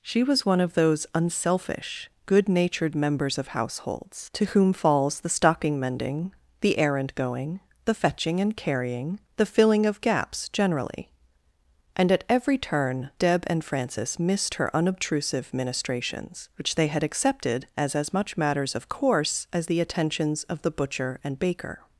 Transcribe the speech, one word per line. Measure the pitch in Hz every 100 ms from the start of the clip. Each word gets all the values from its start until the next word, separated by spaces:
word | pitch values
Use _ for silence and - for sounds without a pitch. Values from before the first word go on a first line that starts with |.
She | - 226
was | 254 269
one | 196 180
of | 180
those | 170 160 156 -
unselfish, | 165 170 - 175 180 - - - - - _
good | - 196 202
natured | 180 175 - 160
members | 147 147 143 139 -
of | 127
households | 127 110 - - - - - -
to | -
whom | 202 208 190
falls | 185 160 143 139 -
the | 165
stocking | - 165 165 156 147
mending, | 131 123 131 143 185 _ _ _
the | 202 -
errand | 151 139 135
going, | - 127 123 143 185 _ _
the | -
fetching | 226 165 - 160 175
and | 202 220
carrying, | - 135 123 123 143 202 _ -
the | 208
filling | - 220 214 214
of | 208
gaps | 233 170 - - -
generally; | - 196 151 113 - - _ _ _ _ _ _ _ _ -
and | 180
at | 185 -
every | 247 262 269
turn | - 147 135 131 127 _
Deb | 180 175 -
and | 170
Frances | - 139 127 - 110 -
missed | 170 196 -
her | - 135 156
unobtrusive | 175 185 - 151 - 135 -
ministrations, | 131 127 123 - 123 - - - - - -
which | 160 -
they | 156
had | 147
accepted | 151 - - 262 135 120 - -
as | 143 147
as | 147
much | 190 208 -
matters | 147 143 139 117
of | -
course | - 277 180 151 - -
as | 175 165
the | 170
attentions | 165 - 156 - 156 151
of | - 147
the | 165
butcher | 156 139 - 127 131
and | 143 135
baker. | 180 175 - - _